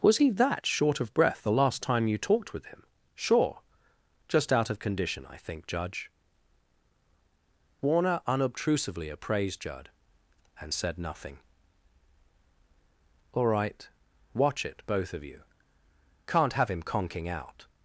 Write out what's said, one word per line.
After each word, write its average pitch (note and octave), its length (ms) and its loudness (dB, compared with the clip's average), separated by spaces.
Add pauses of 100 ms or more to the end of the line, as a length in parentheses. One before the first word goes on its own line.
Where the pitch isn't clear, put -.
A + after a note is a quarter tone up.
"Was G#3+ 160 6
he C#4+ 140 6
that A#3+ 340 0
short - 340 2
of A2+ 140 -4
breath - 300 2
the G#2+ 80 0
last B2+ 320 2
time A#2 240 2
you G#2+ 100 2
talked G#3 360 0
with - 120 -10
him?" - 180 -20 (320)
"Sure. - 460 2 (640)
Just - 240 2
out A#2 180 2
of A2 100 -4
condition, F#2 480 -4
I C2+ 100 -18
think, D#2+ 300 -12
Judge." F2+ 420 -6 (1700)
Warner E3+ 460 2
unobtrusively B2+ 840 -2
appraised G2 520 -2
Judd, C2+ 280 -12 (680)
and D#2 140 -8
said E2+ 260 -4
nothing. D#2 400 -10 (1900)
"All B2 140 2
right. G#2 420 0 (460)
Watch C#3 300 2
it, - 220 -10
both G2 280 -2
of D2 100 -10
you. C2 180 -16 (840)
Can't D3+ 280 2
have B2+ 160 2
him F2 120 -4
conking F2 460 -4
out." D#2+ 380 -10 (180)